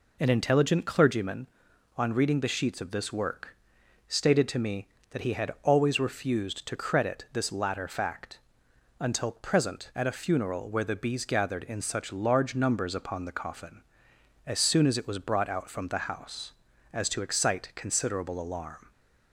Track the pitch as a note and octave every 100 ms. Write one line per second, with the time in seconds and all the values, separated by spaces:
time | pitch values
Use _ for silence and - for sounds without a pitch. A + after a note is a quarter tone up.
0 | _ _ C3+ A#2+ - C3 D3 F3 - -
1 | C#3+ A#2+ F#2+ G2+ B2+ _ _ _ _ -
2 | A#2+ A2+ C#3+ D3 B2 - B2+ - F#2 G#2
3 | - G#2+ G2 - - _ _ _ _ _
4 | _ - D3+ C#3+ C3 B2+ A2 G2 - _
5 | _ G#2+ B2 A2 G#2+ - - C#3+ C#3+ C3+
6 | C3 - C3 A#2 G2 - - A#2+ - D3
7 | G2+ F#2 - A#2+ - G2 G2 F#2+ F#2 -
8 | F#2+ - - - _ _ _ _ _ _
9 | C3 A#2 A#2 - - F#3 G#2 F2+ - -
10 | B2+ - - D#3 G2 F2+ A2 A2 G#2+ G#2
11 | A#2 B2 - A2+ G2 F2+ - G#2+ - A2
12 | - G2 A2 B2+ C3 B2+ C3 A2 F2+ F#2
13 | - F#2+ F2+ - E2+ - E2+ G#2 _ _
14 | _ _ _ _ - A2 - D#3+ D3 A#2+
15 | - G2 - G#2 G2+ F#2 - - F#2 F#2
16 | - F2+ - - - _ _ _ _ A#2
17 | G2+ - G2+ - B2 F#2 - - G#2+ -
18 | B2 G2 F2+ F2 E2+ F2 D#2+ D#2 - _
19 | _ _ _